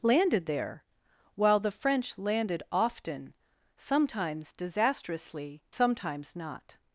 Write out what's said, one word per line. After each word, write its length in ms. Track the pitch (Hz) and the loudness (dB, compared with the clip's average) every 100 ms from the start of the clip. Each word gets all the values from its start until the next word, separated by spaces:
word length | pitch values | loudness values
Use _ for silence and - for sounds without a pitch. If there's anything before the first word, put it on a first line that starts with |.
landed 440 | 233 277 381 220 160 | 6 6 6 2 0
there, 360 | 143 104 139 _ _ _ _ _ | -2 -2 -8 _ _ _ _ _
while 240 | - 208 208 | 2 4 4
the 120 | 202 | 2
French 460 | - 277 269 - - | -2 0 0 -2 -4
landed 460 | 202 220 220 170 - | -2 0 0 -2 -2
often, 640 | 180 233 - - 139 135 _ _ _ _ _ | 0 0 -2 -8 -8 -10 _ _ _ _ _
sometimes 760 | - 285 294 220 165 156 156 | 0 2 2 0 -2 -4 -10
disastrously 1080 | - 180 202 233 277 - 160 - 156 147 147 _ | -8 -4 2 2 0 -6 -8 -6 -10 -10 -12 _
sometimes 680 | - 247 240 170 147 147 175 | 0 2 2 -4 -6 -8 -8
not. 420 | 160 131 - - _ | -8 -10 -14 -20 _